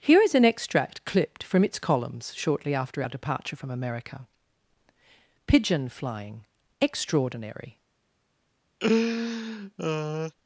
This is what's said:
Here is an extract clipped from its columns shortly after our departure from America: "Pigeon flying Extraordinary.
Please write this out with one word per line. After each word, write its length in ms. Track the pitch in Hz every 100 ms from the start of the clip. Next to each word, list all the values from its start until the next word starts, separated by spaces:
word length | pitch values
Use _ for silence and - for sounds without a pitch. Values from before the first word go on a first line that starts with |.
Here 160 | - 349
is 140 | 427
an 100 | 262
extract 640 | 233 - - 151 135 -
clipped 380 | - 190 - -
from 200 | - 185
its 140 | 202 -
columns 560 | - 135 120 120 -
shortly 400 | - - 143 147
after 300 | 139 131 -
our 80 | 123
departure 480 | 127 151 135 - 147
from 120 | 135
America: 600 | 123 123 117 - 127 123 _ _ _ _ _ _ _ _ _ _ _ -
"Pigeon 400 | 285 220 165 127
flying 560 | - 135 107 104 107 _ _ _ _
Extraordinary. 960 | 294 - - 156 127 120 107 - - _ _ _ _ _ _ _ _ _ _ _ 220 226 226 226 233 233 226 220 196 - 165 156 151 156 160 _